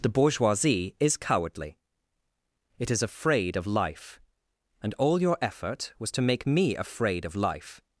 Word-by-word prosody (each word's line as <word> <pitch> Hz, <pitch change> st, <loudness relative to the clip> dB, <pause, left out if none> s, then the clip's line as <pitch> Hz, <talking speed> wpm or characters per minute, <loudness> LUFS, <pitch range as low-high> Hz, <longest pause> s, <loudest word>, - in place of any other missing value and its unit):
The -, -, +2 dB
bourgeoisie 120 Hz, -, +3 dB
is 150 Hz, +1 st, +4 dB
cowardly. 80 Hz, -2 st, -3 dB, 1.0 s
It 120 Hz, -, -4 dB
is 120 Hz, -1 st, +2 dB
afraid 105 Hz, -, 0 dB
of 95 Hz, 0 st, -3 dB
life. 105 Hz, +1 st, -3 dB, 0.6 s
And 105 Hz, 0 st, -5 dB
all 155 Hz, +7 st, +3 dB
your 175 Hz, -1 st, +3 dB
effort 115 Hz, -6 st, -5 dB
was 110 Hz, -2 st, -4 dB
to 130 Hz, -, 0 dB
make 125 Hz, +1 st, +1 dB
me 175 Hz, +7 st, +3 dB
afraid 95 Hz, -7 st, -2 dB
of 85 Hz, -, -8 dB
life. 100 Hz, 0 st, -4 dB
115 Hz, 150 wpm, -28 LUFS, 100-145 Hz, 1.0 s, is